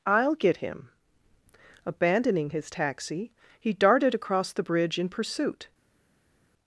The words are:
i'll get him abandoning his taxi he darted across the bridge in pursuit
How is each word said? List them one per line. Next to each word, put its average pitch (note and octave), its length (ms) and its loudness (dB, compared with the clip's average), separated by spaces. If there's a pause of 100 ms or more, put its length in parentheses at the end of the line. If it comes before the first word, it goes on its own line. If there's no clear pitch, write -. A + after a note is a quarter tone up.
i'll A#3 260 2
get F#3+ 240 2
him - 320 -12 (960)
abandoning F3 640 0
his D3+ 240 -6
taxi D#3+ 640 -6 (260)
he A3 140 -2
darted A3+ 420 4
across F#3+ 380 -2
the - 160 -4
bridge E3+ 320 0
in F3+ 100 -2
pursuit - 600 -6 (1000)